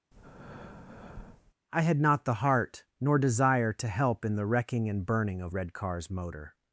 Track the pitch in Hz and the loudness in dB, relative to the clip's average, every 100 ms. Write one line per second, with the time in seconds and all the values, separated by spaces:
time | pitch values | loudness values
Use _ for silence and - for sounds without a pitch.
0 | _ - - - - - - - - - | _ -20 -20 -20 -18 -18 -18 -18 -20 -20
1 | - - - - _ _ _ 160 165 147 | -16 -16 -16 -20 _ _ _ 0 2 4
2 | 151 147 - 107 139 127 104 - _ _ | 4 4 0 0 2 2 0 -6 _ _
3 | 135 147 135 113 131 131 113 - 117 98 | 2 4 4 4 4 4 2 -2 -4 0
4 | 135 113 110 104 104 120 120 120 110 101 | 0 0 -2 -2 0 0 0 -2 0 -2
5 | 92 113 107 92 90 92 87 - 98 87 | 0 0 0 -4 -4 -4 -6 -6 -6 -4
6 | 82 90 87 76 76 _ _ | -6 -6 -6 -10 -14 _ _